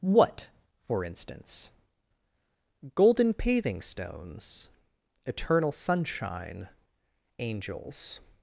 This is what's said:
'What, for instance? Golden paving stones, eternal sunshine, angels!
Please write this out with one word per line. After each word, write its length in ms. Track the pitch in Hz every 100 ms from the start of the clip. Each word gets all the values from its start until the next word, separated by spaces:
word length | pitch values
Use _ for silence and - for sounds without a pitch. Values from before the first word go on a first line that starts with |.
'What, 480 | 185 214 - - - _ _ _
for 220 | - 107
instance? 640 | 87 87 - 69 - - - _ _ _ _ _ _ _ _ _ _ _ 139
Golden 400 | - 208 240 233
paving 480 | 214 233 247 131 87
stones, 840 | - - 90 80 87 - - - - _ _ _ _ _
eternal 460 | - - - 165 151
sunshine, 1000 | - - 180 165 - 98 87 87 92 - _ _ _ _ _ _ -
angels! 800 | 117 107 95 90 - - - - - _